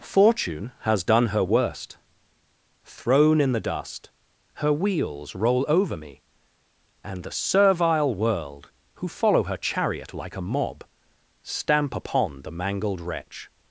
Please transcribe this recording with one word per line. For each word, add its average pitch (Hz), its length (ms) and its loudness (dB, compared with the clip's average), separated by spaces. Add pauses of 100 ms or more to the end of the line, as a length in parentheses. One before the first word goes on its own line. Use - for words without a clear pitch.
Fortune 127 680 2 (100)
has 110 220 0
done 117 240 4
her 101 160 0
worst 98 540 -2 (840)
thrown 151 560 4
in 135 120 2
the 120 80 0
dust, 87 500 -6 (460)
her 147 180 0
wheels 131 600 -2
roll 123 320 2
over 160 280 2
me; 76 280 -12 (800)
and 95 200 -8
the 92 80 -8
servile 165 840 2
world, 87 560 -2 (260)
who 180 120 -6
follow 170 360 2
her 92 140 -4
chariot 95 560 -4
like 80 220 -8
a 95 60 -6
mob, 101 420 -4 (600)
stamp 147 520 -2
upon 90 460 -4
the 73 100 -10
mangled 98 480 -4
wretch. 82 520 -10 (180)